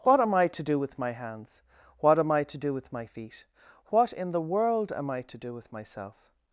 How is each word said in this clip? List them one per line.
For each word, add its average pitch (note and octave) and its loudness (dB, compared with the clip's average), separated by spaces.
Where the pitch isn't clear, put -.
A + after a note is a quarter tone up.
What C4+ 6
am A3 2
I F3+ 6
to E3+ -6
do D3 0
with C#3 -6
my B2 -4
hands? A2+ -12
What D#3 6
am D#3 2
I D3+ 4
to - -10
do C#3 -4
with C3 -8
my A#2 -8
feet? - -14
What A3+ 2
in F3+ -6
the E3+ 0
world G#3+ 0
am C#3 -4
I B2+ -6
to - -16
do A#2+ -10
with A#2+ -14
myself? G#2+ -12